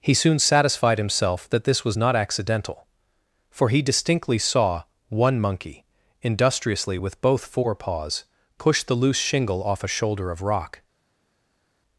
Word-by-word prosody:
He 140 - +4
soon 160 0 +4
satisfied 140 -6 +4
himself 100 -4 -1
that 120 -1 +1
this 135 0 +1
was 115 -2 -1
not 120 +3 +2
accidental, 110 0 -3 0.6
for - - +1
he 140 +6 +3
distinctly 140 -2 +1
saw 85 -4 +1 0.3
one 120 +2 +2
monkey, 100 -3 -5 0.4
industriously 115 -5 0
with 95 +1 -7
both 130 0 +2
forepaws, 105 -10 -4 0.3
push 155 -1 +2
the 130 - -1
loose 130 +2 +2
shingle 105 -10 0
off 100 -1 -3
a - - -3
shoulder 100 -3 -2
of 85 +2 -9
rock. 100 -5 -4
115 Hz, 140 wpm, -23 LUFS, 100-130 Hz, 0.6 s, He